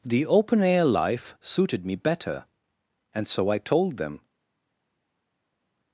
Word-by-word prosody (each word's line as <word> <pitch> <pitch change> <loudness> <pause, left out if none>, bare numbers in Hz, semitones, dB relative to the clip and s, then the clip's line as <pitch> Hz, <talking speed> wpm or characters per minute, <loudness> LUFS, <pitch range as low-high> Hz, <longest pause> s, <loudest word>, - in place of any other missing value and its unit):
The 120 +4 0
open 210 +5 +4
air 180 -2 +4
life 120 -4 0
suited 180 - -1
me 95 +1 -4
better, 155 - -3 0.7
and 105 -1 -5
so 95 +1 0
I 105 - +1
told 170 - 0
them. 75 -1 -7
150 Hz, 120 wpm, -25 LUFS, -, 0.7 s, open